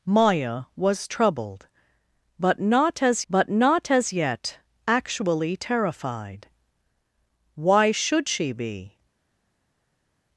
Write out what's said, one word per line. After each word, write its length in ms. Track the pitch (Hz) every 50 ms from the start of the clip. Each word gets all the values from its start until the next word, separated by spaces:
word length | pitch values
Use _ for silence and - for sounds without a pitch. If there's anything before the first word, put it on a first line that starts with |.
| _
Maya 580 | 180 196 226 226 214 185 156 135 117 117 127 127 _ _
was 320 | - 180 196 202 190 -
troubled, 600 | - - - 233 208 156 123 110 104 95 95 - _ _ _ _ _ _ _ _ _ _ _ _ _ _ -
but 200 | 165 180 - -
not 440 | 196 208 233 254 294 339 - - 277
as 200 | 247 240 - - _
but 200 | 175 190 - -
not 420 | 202 214 247 269 320 349 - -
as 200 | 277 254 233 -
yet 500 | 185 180 156 135 120 - - - - _ _ _ _ _ _
actually 680 | - 233 254 - - - - 226 175 165 156 160 160 185
terrified. 960 | - - - 247 233 214 175 143 - - 131 120 113 107 101 95 101 - _ _ _ _ _ _ _ _ _ _ _ _ _ _ _ _ _ _ _ _ _ _
Why 380 | 151 151 180 196 208 214 214
should 380 | 220 - - - 302 320 294
she 240 | - - - 170 135
be? 480 | 117 113 120 113 104 95 92 101 _ _ _ _ _ _ _ _ _ _ _ _ _ _ _ _ _ _ _ _ _ _ _ _ _ _ _ _ _